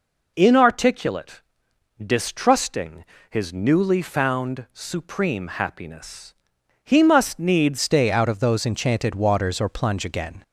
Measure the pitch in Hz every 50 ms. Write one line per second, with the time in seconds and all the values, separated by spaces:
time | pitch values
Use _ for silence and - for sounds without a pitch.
0 | _ _ _ _ _ _ _ - 180 233 247 269 254 240 240 - - 254 247 -
1 | - 127 98 85 - - - - _ _ _ _ _ _ _ _ _ _ _ _
2 | 107 98 123 117 - - - - - 240 262 254 - - - 107 87 80 78 78
3 | - _ _ _ _ _ - 113 98 82 90 92 98 127 156 180 196 190 185 185
4 | 170 - - 151 135 135 127 127 127 127 131 135 123 _ _ - - - - 170
5 | - - - - 202 180 123 95 92 82 - - 98 90 _ - 87 78 80 78
6 | - - - - - - _ _ _ _ _ _ _ _ _ _ _ - 254 302
7 | 320 320 320 277 - - - - 165 180 185 165 151 147 143 131 - - - 151
8 | 127 107 95 117 113 113 107 98 131 120 113 110 - 120 104 - - 135 117 107
9 | - 110 101 98 104 104 101 98 101 92 90 - 110 98 _ - - 110 101 95
10 | - 90 - 90 80 82 82 98 - _